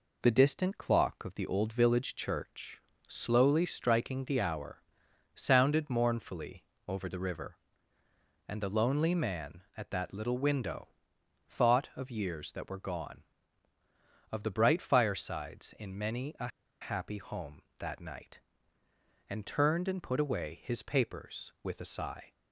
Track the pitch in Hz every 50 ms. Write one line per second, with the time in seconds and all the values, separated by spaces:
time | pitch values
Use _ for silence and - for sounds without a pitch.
0 | _ _ _ _ - 123 110 131 131 143 - - 185 185 - - - - 110 87
1 | 73 - - _ - 92 - - 92 - 92 98 107 113 110 117 117 120 120 123
2 | 131 - - - - - 90 76 - _ _ - - - - - _ _ _ _
3 | - - - - - - 120 120 131 139 147 160 180 - - - - 123 113 120
4 | 113 - 131 131 131 - 139 123 101 87 82 76 71 71 - _ _ _ _ _
5 | _ _ _ _ _ _ _ - - - 135 127 131 143 147 160 151 - 127 117
6 | 120 120 117 113 - - 95 82 76 87 87 87 _ _ _ _ _ - 95 95
7 | 95 90 82 90 92 92 85 - - - - _ _ _ _ _ _ _ _ _
8 | _ _ _ _ _ _ _ _ _ - 104 104 101 98 98 110 113 127 139 147
9 | 156 170 180 175 143 104 90 82 76 76 80 90 - _ _ - 104 _ - 90
10 | 92 - - 98 110 120 127 127 135 147 143 139 117 90 - - - _ _ _
11 | _ _ _ _ _ _ _ _ _ _ - - 127 117 120 131 - - - 139
12 | 135 123 120 110 101 92 82 76 73 - - - - - 95 95 - 98 90 85
13 | 76 - - 69 - _ _ _ _ _ _ _ _ _ _ _ _ _ _ _
14 | _ _ _ _ _ _ - 110 107 107 92 - 113 123 160 165 - - 139 127
15 | 117 104 98 - - - 90 78 73 73 87 - - - - - 107 98 95 101
16 | 104 110 117 123 131 147 156 - 127 123 _ _ _ _ _ _ - - 110 95
17 | 90 - 107 101 - - 107 98 82 71 73 71 _ _ _ _ - 73 - -
18 | 87 80 71 64 - _ - - _ _ _ _ _ _ _ _ _ _ _ _
19 | _ _ _ _ _ _ 101 110 107 - - - 143 151 160 170 180 190 190 185
20 | - - 131 135 151 139 120 87 82 76 82 - - - 120 - - - - 139
21 | 120 - - 80 - - - - - - _ _ _ 95 90 - - - - -
22 | 82 69 67 - - - _ _ _ _